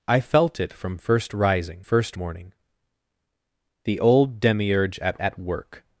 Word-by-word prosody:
I 120 +2 +4
felt 155 +6 +2
it - - -4
from 90 0 -8
first 115 +5 -1
rising 95 -4 -1
first 115 +1 -1
morning 90 +1 -10 1.3
the 105 -3 -3
old 125 0 +4
demiurge 100 -4 +1
at - - -3
at - - -4
work! 90 -1 -9
100 Hz, 140 wpm, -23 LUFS, 90-115 Hz, 1.3 s, I